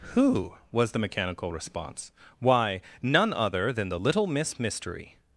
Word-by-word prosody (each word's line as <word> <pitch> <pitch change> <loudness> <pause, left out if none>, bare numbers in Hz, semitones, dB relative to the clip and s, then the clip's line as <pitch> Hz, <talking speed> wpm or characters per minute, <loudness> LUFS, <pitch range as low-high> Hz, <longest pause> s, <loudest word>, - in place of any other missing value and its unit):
"Who?" 260 +1 +3 0.2
was 115 -1 +2
the - - -1
mechanical 90 -4 -3
response. 80 0 -9 0.3
"Why, 115 -7 +4 0.2
none 165 - +4
other - - 0
than 105 -5 -3
the 85 -1 -4
little 205 - +2
Miss 150 -2 -2
Mystery. 110 -6 -5
115 Hz, 145 wpm, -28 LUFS, 95-150 Hz, 0.3 s, Why